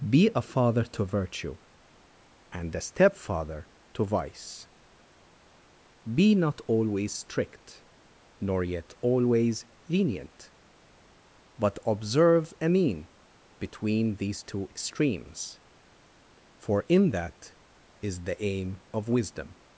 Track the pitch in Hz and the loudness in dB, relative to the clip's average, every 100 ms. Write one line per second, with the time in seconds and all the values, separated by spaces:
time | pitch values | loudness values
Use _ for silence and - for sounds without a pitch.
0 | 104 131 220 127 - 131 120 117 113 - | 4 6 6 2 -2 2 2 2 -2 -4
1 | 95 101 95 - 78 65 - _ _ _ | -2 -2 -4 -6 -10 -10 -20 _ _ _
2 | _ _ _ _ - 87 85 80 - - | _ _ _ _ -12 -8 -6 -6 -8 4
3 | 196 196 - 85 78 78 - - _ - | 4 4 -6 -4 -4 -10 -14 -20 _ -4
4 | 101 98 71 - - - - - _ - | -2 -2 -4 -12 -16 -16 -20 -20 _ -20
5 | _ _ - _ - - - - - - | _ _ -20 _ -20 -20 -20 -20 -20 -14
6 | 113 120 214 202 160 - - 113 110 101 | -4 4 6 6 2 -2 0 2 2 0
7 | 104 - - - - - - - _ _ | -4 -8 -6 -4 -4 -8 -20 -20 _ _
8 | _ - - - 98 92 90 87 - - | _ -20 -20 -8 -2 -2 -2 -6 -10 -4
9 | 123 127 123 117 117 110 - - - 180 | 0 2 4 4 2 0 -8 -20 -4 0
10 | 180 92 - - - _ - - - - | 0 -2 -10 -18 -20 _ -20 -20 -20 -20
11 | - - _ - _ - 104 - - 104 | -20 -20 _ -20 _ -2 -2 0 -2 -2
12 | 107 131 170 165 160 - 160 185 160 82 | 0 4 6 4 2 -4 0 2 2 0
13 | 80 _ _ _ - - 98 - 107 107 | -10 _ _ _ -20 -10 -10 -4 0 2
14 | 113 98 101 98 - 101 95 - - - | 0 -2 -4 -6 -8 -8 -8 -8 -10 -2
15 | 151 87 64 - - - - _ _ - | -2 -2 -10 -14 -14 -14 -20 _ _ -20
16 | - _ - - - - - 101 - 180 | -20 _ -20 -20 -20 -14 -2 -2 4 4
17 | 196 101 85 - - - _ - - - | 4 0 -6 -12 -20 -20 _ -20 -20 -8
18 | 104 90 90 90 101 95 92 95 - 110 | -8 -6 -6 -2 -2 -2 -4 -8 -8 -6
19 | 107 120 104 - 73 - _ | 0 0 0 -8 -12 -16 _